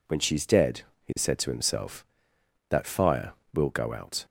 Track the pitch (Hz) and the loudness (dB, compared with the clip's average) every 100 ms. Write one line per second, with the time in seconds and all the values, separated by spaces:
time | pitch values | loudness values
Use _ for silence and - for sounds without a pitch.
0 | _ 78 - 78 - 104 67 60 - _ | _ -2 0 -2 4 6 6 0 -14 _
1 | - - - 67 - 60 - 53 50 - | -8 -4 -2 -2 -4 -2 -2 -2 -8 -14
2 | _ _ _ _ _ _ _ 80 - - | _ _ _ _ _ _ _ -2 0 2
3 | 92 64 - - _ 80 71 - 57 57 | 2 2 -4 -16 _ -2 0 0 -4 -6
4 | 50 - - | -10 -10 -10